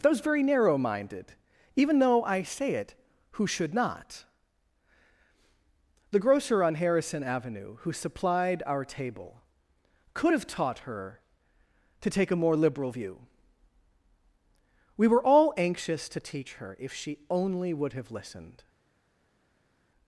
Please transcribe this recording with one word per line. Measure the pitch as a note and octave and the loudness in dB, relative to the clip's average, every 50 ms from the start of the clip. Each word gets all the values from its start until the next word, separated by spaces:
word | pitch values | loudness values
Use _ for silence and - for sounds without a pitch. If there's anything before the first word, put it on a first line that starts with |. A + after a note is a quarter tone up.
Those | - D4 D#4+ D#4+ | 6 4 4 4
very | D4+ D4+ D4+ D4 C#4 | 0 0 2 2 2
narrow | C#4 C#4+ C4 A3+ F#3+ D3 | 2 4 4 4 4 4
minded, | C3+ B2+ A2+ G#2 G2+ G2+ G2+ G#2 F#2 - - - _ _ _ _ _ _ _ _ | 2 0 -2 -2 -4 -6 -8 -10 -14 -14 -16 -20 _ _ _ _ _ _ _ _
even | - C#4+ D4 D#4 C#4 | 0 2 4 4 4
though | C4 B3+ A#3+ A#3 - | 6 6 4 4 2
I | G3 G3 F#3+ F3 | 0 -2 -2 -4
say | - - - C#4 C4+ D#3+ | -6 -6 -4 -2 -2 -2
it | A2 G2+ - - _ _ _ _ _ _ _ | -2 -4 -8 -14 _ _ _ _ _ _ _
who | - - G#3 | -4 -2 -2
should | F3+ - - F3 D3+ E3 | -2 0 -2 -4 -2 0
not. | A3+ - - F2+ - - _ - - - _ _ _ _ _ _ _ _ _ _ _ _ _ _ _ _ _ _ _ _ _ _ _ _ _ _ _ _ _ _ _ _ _ _ _ _ _ | 0 -2 -2 -4 -8 -14 _ -20 -20 -20 _ _ _ _ _ _ _ _ _ _ _ _ _ _ _ _ _ _ _ _ _ _ _ _ _ _ _ _ _ _ _ _ _ _ _ _ _
The | - G3+ | 2 4
grocer | F#3+ B3+ C4+ C#4+ - - A#3+ G3 F3 | 6 6 4 4 4 2 2 4 4
on | E3 D#3+ | 2 2
Harrison | D3+ F3 E3+ E3+ E3 D3+ - - D3+ C#3 | 0 0 2 2 2 0 -2 -6 -6 -4
Avenue | B2 B2+ B2+ A#2 B2+ A2 G2 G2 G2+ G#2+ - | -2 -4 -4 -4 -6 -10 -10 -12 -14 -16 -8
who | - E3+ D3+ | -8 -8 -6
supplied | - - D#3+ - - - F3+ F3 F3+ F3+ F3+ F#3 E3 - | -6 -8 -8 -6 -2 0 0 2 2 2 0 -2 -2 -2
our | - C#3+ C#3 C3 | -4 -4 -4 -4
table | - - - C3+ B2 A2 F#2+ F2+ - - - _ _ _ _ _ _ _ _ _ _ _ _ _ _ _ | -6 -8 -8 -8 -8 -8 -10 -16 -16 -18 -20 _ _ _ _ _ _ _ _ _ _ _ _ _ _ _
could | - - E4+ | 0 2 2
have | E4 B3+ - | 2 2 -2
taught | - - - D#3+ C3 A#2 - | -6 -4 -2 -2 -2 -4 -6
her | - C3+ A2+ G2+ F#2+ F#2+ A2+ - _ _ _ _ _ _ _ _ _ _ _ _ _ _ _ _ | -10 -10 -10 -8 -10 -12 -14 -20 _ _ _ _ _ _ _ _ _ _ _ _ _ _ _ _
to | - G3+ | -6 -2
take | - G3 F#3+ - | 0 0 0 0
a | F#3 | 0
more | F3 E3 E3 D#3+ | 2 2 2 4
liberal | D#3 D#3+ D#3 C3+ C#3+ C3+ B2+ | 4 4 2 2 0 -8 -6
view. | A2+ B2+ A2 F#2 F#2 - A#2+ _ _ _ _ _ _ _ _ _ _ _ _ _ _ _ _ _ _ _ _ _ _ _ _ _ _ _ _ _ _ _ _ _ _ | -6 -8 -8 -10 -10 -14 -20 _ _ _ _ _ _ _ _ _ _ _ _ _ _ _ _ _ _ _ _ _ _ _ _ _ _ _ _ _ _ _ _ _ _
We | - G#3+ | 2 4
were | A3+ A#3 B3 - | 4 4 4 6
all | B3+ C#4 D4+ D#4 D4+ D4 | 6 6 8 6 6 2
anxious | G3 F3 F3 F3+ - - - E3 D3 - - | 0 -2 -2 -2 -4 -4 -6 -6 -6 -6 -10
to | - E3 | -10 -12
teach | - - - C#3 C3 - - | -10 -8 -10 -10 -10 -12 -14
her, | - A2 F#2+ G2 - | -14 -14 -14 -12 -12
if | B2+ C3 - | -12 -12 -10
she | - - D3+ D3 _ - _ | -10 -10 -10 -10 _ -8 _
only | F3+ F3+ F#3 G3 F#3 F3+ F3+ F3+ E3 | -2 -2 0 0 -2 -2 -2 -4 -2
would | C#3+ D3 C3+ A#2 | -2 -4 -4 -4
have | C3 A#2 - | -8 -10 -10
listened. | A2+ G2+ F#2 - - F#2+ D#2+ E2+ - - _ _ _ _ _ _ _ _ _ _ _ _ _ _ _ _ _ _ _ _ _ _ _ _ _ _ _ _ _ | -12 -12 -12 -12 -16 -16 -18 -18 -20 -20 _ _ _ _ _ _ _ _ _ _ _ _ _ _ _ _ _ _ _ _ _ _ _ _ _ _ _ _ _